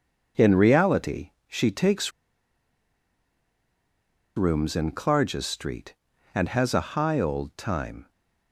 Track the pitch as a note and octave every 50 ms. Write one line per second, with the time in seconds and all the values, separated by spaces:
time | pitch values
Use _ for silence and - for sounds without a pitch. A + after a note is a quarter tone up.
0 | _ _ _ _ _ _ _ - A#2 G#2 F#2+ F#2 G2+ A2+ C3 D#3 F#3 G3 C#3 E2+
1 | - D3+ - - D#2+ - _ _ _ _ - - - A2+ - - F3+ G3 G#3 G3
2 | - - _ _ _ _ _ _ _ _ _ _ _ _ _ _ _ _ _ _
3 | _ _ _ _ _ _ _ _ _ _ _ _ _ _ _ _ _ _ _ _
4 | _ _ _ _ _ _ _ - F#2 F2 D#2+ D2+ D#2 D#2 - E2+ D#2 D#2+ D2 -
5 | - D3+ D3+ D3 C3 - - C#2 - - - - - D2 B1+ A1+ - - _ _
6 | _ _ _ _ _ _ _ G#2 F#2 E2+ - A2+ B2+ B2 - F#2 - - - D3+
7 | D3+ D#3+ D#3 C#3 F#2 D2+ C#2 C#2+ C#2+ C#2+ _ - - A#2+ F#2 D2+ C2 A1+ A1+ A#1+
8 | - _ _ _ _ _ _ _ _ _